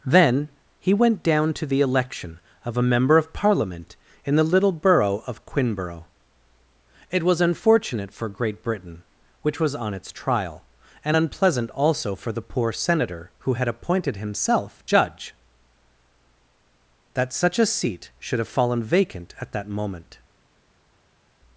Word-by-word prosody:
Then 145 -2 +5 0.3
he 190 - +2
went 225 -3 +3
down 155 -1 +3
to - - -4
the 135 -1 +1
election 125 -11 -1 0.3
of 120 0 -5
a 125 - +3
member 125 +5 +5
of 160 0 0
Parliament 100 - 0 0.3
in 140 - +1
the 155 - +5
little 185 +5 +4
borough 155 - +3
of 125 - -9
Quinborough. 95 - -3 1.0
It 180 -1 0
was 180 0 +3
unfortunate 175 - +2
for 110 +2 -6
Great 105 +1 -4
Britain, 90 -8 -6 0.4
which 150 +1 -2
was 155 -3 +1
on 110 -6 -5
its 95 - -10
trial, - - -3 0.4
and 155 +2 +2
unpleasant 160 - +2
also 145 -8 0
for 115 +3 -6
the 115 - -6
poor 115 0 -2
Senator 90 - -1
who 130 - -1
had 125 0 -1
appointed 175 - -2
himself 105 0 -2
judge, - - +1 1.8
that 130 0 -1
such 180 - +1
a 230 - +6
seat 160 - -2
should 125 - -4
have 115 - -2
fallen 120 -2 +1
vacant 110 - 0
at - - -10
that 105 -1 -6
moment. 100 -5 -7
125 Hz, 145 wpm, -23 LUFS, 105-160 Hz, 1.8 s, a